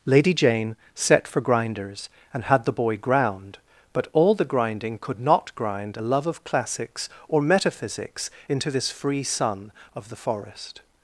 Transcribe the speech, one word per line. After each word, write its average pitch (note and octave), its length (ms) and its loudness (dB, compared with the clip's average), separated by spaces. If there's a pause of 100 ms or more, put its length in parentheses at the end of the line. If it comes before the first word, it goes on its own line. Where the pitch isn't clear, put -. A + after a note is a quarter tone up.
Lady D3 280 6
Jane A2+ 420 2 (200)
set - 320 4
for - 140 -2
grinders A2+ 680 -2 (220)
and B2 120 -8
had C3+ 200 4
the C#3 80 0
boy A2+ 240 0
ground; G#2 640 0 (340)
but - 200 -2
all F3 220 6
the F3+ 100 0
grinding A2+ 540 -2
could G#2+ 220 -8
not D3 340 2
grind G#2 420 -6
a A2+ 60 -8
love C3+ 280 -2
of E3 160 -6
classics - 680 -6 (180)
or D#3 140 2
metaphysics - 880 -2 (200)
into C#3+ 220 -2
this C3 200 -2
free C#3+ 320 -4
son G#2+ 480 -4 (240)
of A#2+ 140 -12
the - 80 -14
forest. - 640 -8 (240)